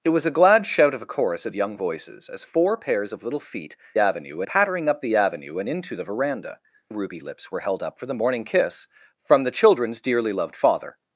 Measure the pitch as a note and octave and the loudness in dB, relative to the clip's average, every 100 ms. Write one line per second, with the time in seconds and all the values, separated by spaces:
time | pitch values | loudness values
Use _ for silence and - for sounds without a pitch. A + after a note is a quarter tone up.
0 | E3 D#3+ D#3 D3+ F3+ A3 G3+ - D3 C3 | 2 2 0 6 6 6 4 4 4 2
1 | A2 - G#2+ F2 A2+ F#2 G2+ G2 F#2 D#2+ | -6 -2 0 -2 -6 -2 -4 -2 -4 -4
2 | - - - G2 - E3 F3+ A3+ - G#2+ | -10 -18 -16 -14 -4 0 2 0 -2 -2
3 | G2+ G#2 A2 C#3+ - G2+ D2+ - - G#2+ | -2 -8 -6 -8 -8 -12 -12 -18 -4 2
4 | G2+ E2+ C#2+ D#2 G2 G3 G3+ F3+ D3+ D3 | 2 0 -8 -8 -2 0 0 0 -2 -2
5 | B2+ G#2+ G2 E2+ C#2 E2+ G2+ E3+ F3+ F#2+ | 0 2 2 -2 -8 -6 -4 -6 -6 -10
6 | F2 G#2+ C#3+ B2 E2+ - _ _ _ G#2 | -6 -4 -4 -4 -10 -16 _ _ _ -8
7 | F#2+ E2+ D2 C#2+ - F#2 G2+ F#2+ E2 _ | -8 -8 -12 -14 -10 -6 -4 -4 -4 _
8 | B2+ B2 A#2+ B2 A2 E3+ F2 - - _ | -10 -2 -2 -2 -2 0 0 -6 -16 _
9 | _ _ _ C#3 C3 - A3 C#3 A#2 A#2 | _ _ _ 4 4 4 6 6 0 -4
10 | C3 A#2+ A2 F#2+ E2+ - B2+ F2 D2+ - | 0 0 0 -2 -4 2 2 2 -4 -16
11 | _ | _